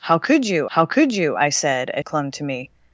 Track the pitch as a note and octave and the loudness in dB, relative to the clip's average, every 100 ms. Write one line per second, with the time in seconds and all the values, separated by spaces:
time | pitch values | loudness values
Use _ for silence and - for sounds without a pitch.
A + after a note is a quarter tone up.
0 | - E3 - D4+ A3+ E3+ B2 - E3 C4 | 2 0 4 2 2 -2 0 2 2 4
1 | D4+ G#3 D#3 F#2 D3 C#3+ D3 B2+ B2+ - | 2 2 -2 0 0 0 0 -2 -2 -6
2 | - D#3 C#3+ - C#3+ B2+ C3+ _ _ | -4 -4 -4 -6 -6 -6 -10 _ _